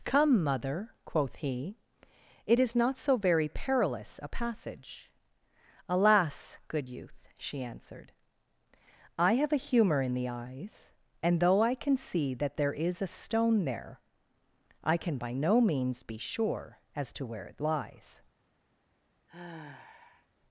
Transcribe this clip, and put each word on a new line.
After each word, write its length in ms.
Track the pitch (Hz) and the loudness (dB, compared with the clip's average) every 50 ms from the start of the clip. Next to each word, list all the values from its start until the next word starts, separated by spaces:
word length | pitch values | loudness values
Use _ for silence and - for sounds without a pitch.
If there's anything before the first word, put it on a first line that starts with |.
| - | -4
"Come, 400 | - - 285 302 302 262 202 160 | 2 4 4 6 6 4 4 4
mother," 500 | 147 135 120 123 135 143 175 220 - _ _ _ | 2 0 -2 -2 -4 -4 -6 -8 -10 _ _ _
quoth 320 | - - 165 139 135 - | -2 0 0 0 0 -4
he, 400 | - - 139 127 123 135 185 220 _ _ _ _ _ - _ _ _ _ _ - _ _ | -6 -4 -4 -4 -4 -6 -8 -10 _ _ _ _ _ -20 _ _ _ _ _ -20 _ _
"it 140 | - 233 233 | 2 4 4
is 160 | 262 233 - | 4 2 2
not 220 | 240 233 262 269 | 2 2 2 -2
so 200 | - - - 262 | -2 0 0 0
very 300 | 220 190 185 170 160 156 | 2 4 2 4 4 2
perilous 720 | 147 _ - - - 269 262 208 147 123 104 - - - - - | 0 _ -4 0 2 2 2 2 2 -2 -4 -8 -12 -14 -12 -10
a 40 | |
passage." 840 | 147 - - 240 233 220 - - 117 95 135 - - - - - _ _ _ _ _ _ _ _ _ _ _ _ - _ - _ | -4 -2 0 0 -2 -4 -6 -10 -10 -10 -10 -14 -18 -18 -18 -20 _ _ _ _ _ _ _ _ _ _ _ _ -20 _ -20 _
"Alas! 720 | - 180 185 196 214 214 202 170 151 - - - - - - - | -2 0 4 6 6 6 6 4 0 -4 -10 -14 -14 -16 -20 -12
good 220 | _ - 151 135 | _ -4 -4 -4
youth," 400 | 123 123 120 - - - - - - _ | -4 -10 -12 -12 -14 -18 -20 -20 -20 _
she 260 | _ - - - 139 | _ -12 -8 -6 -6
answered, 500 | 127 120 117 120 - - - - 123 - _ _ _ _ _ _ _ _ _ _ _ _ _ _ _ - - - - - _ | -6 -6 -8 -12 -14 -16 -16 -16 -16 -20 _ _ _ _ _ _ _ _ _ _ _ _ _ _ _ -20 -20 -20 -20 -14 _
"I 180 | - 175 185 226 | 2 4 4 4
have 160 | 254 294 285 | 4 4 2
a 60 | 302 | 2
humor 440 | 269 - - - 240 220 185 151 139 | 0 0 4 4 6 6 6 4 2
in 140 | 131 127 123 | 2 0 0
the 140 | 127 123 123 | -2 -2 -2
eyes, 640 | 123 120 120 127 131 131 170 214 - - - - _ _ _ _ _ _ | -4 -6 -8 -10 -10 -12 -12 -12 -14 -18 -20 -20 _ _ _ _ _ _
and 200 | - 175 175 165 | 2 2 4 4
though 200 | 175 180 190 202 | 4 4 6 4
I 140 | 220 233 262 | 4 2 0
can 220 | - - 285 277 | -2 0 0 0
see 360 | 254 - - - 170 147 135 127 | 0 0 -2 -2 0 0 0 0
that 220 | 123 147 139 _ | -2 -2 -4 _
there 160 | - 147 143 | 0 0 0
is 280 | - - 160 175 175 - | 0 0 -2 -2 0 -2
a 60 | 196 | -4
stone 580 | 175 - - - - - 226 226 233 226 214 175 | -6 -6 -10 -8 -2 0 0 2 2 2 2 2
there 340 | 135 117 - - - - _ _ _ _ _ _ _ _ _ _ _ _ _ _ _ _ _ - | 0 -2 -4 -8 -12 -16 _ _ _ _ _ _ _ _ _ _ _ _ _ _ _ _ _ 0
I 120 | 165 165 | 0 0
can 200 | 170 - 175 147 | 0 0 -4 -4
by 160 | 120 123 120 | -4 -4 -6
no 280 | 123 131 147 170 214 247 | -4 0 2 4 4 4
means 440 | 240 202 151 135 127 127 123 - - | 4 4 2 2 0 0 -2 -4 -8
be 120 | - 113 | -10 -10
sure 640 | 107 - - - - 226 190 127 104 73 71 - _ _ _ _ | -8 -8 -8 -2 -2 0 0 -2 -4 -6 -12 -18 _ _ _ _
as 160 | 151 139 - | -6 -6 -6
to 140 | - - 139 | -6 -8 -6
where 200 | 113 113 101 95 | -6 -6 -8 -8
it 120 | - - - | -12 -8 -4
lies." 640 | 143 156 160 143 110 - - - - - - - _ _ _ _ _ _ _ _ _ _ _ _ _ _ _ _ _ _ _ _ _ _ - 175 175 170 165 160 151 147 139 - - - - - - - _ _ _ _ _ _ _ _ | -2 0 0 -2 -4 -6 -12 -18 -18 -18 -18 -18 _ _ _ _ _ _ _ _ _ _ _ _ _ _ _ _ _ _ _ _ _ _ -16 -14 -14 -12 -12 -14 -14 -16 -16 -18 -20 -20 -20 -20 -20 -20 _ _ _ _ _ _ _ _